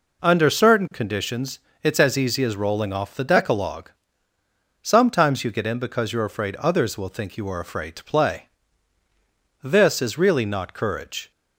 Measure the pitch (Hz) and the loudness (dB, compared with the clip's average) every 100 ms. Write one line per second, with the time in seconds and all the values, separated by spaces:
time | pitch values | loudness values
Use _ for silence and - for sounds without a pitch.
0 | _ _ 170 175 151 - 220 220 190 - | _ _ 2 4 4 6 6 6 2 -6
1 | 104 104 - 120 135 - _ _ 160 151 | -4 -4 -4 -6 -8 -10 _ _ 0 4
2 | 143 139 127 117 123 101 104 104 104 98 | 2 4 -2 0 -2 0 -2 0 -2 -4
3 | 98 - 135 190 - 110 87 78 - _ | -6 -8 0 0 2 -2 -2 -8 -16 _
4 | _ _ _ _ _ _ _ _ - - | _ _ _ _ _ _ _ _ 4 4
5 | 247 - 151 135 120 110 107 120 123 - | 4 2 2 0 -4 -4 -4 -4 -6 -6
6 | 110 117 107 - 101 95 160 175 113 - | -4 -4 -4 -4 -6 -2 -2 0 -2 -4
7 | 95 - 101 - 98 90 85 95 80 - | -10 -8 -10 -8 -8 -8 -8 -8 -10 -14
8 | - 151 135 82 _ _ _ _ _ _ | -2 0 0 -2 _ _ _ _ _ _
9 | _ _ _ _ _ _ 131 196 180 - | _ _ _ _ _ _ 0 4 4 2
10 | 123 143 196 143 104 101 90 - 110 78 | -6 0 2 2 0 -4 -8 -6 -4 -4
11 | 71 - - _ _ | -8 -14 -14 _ _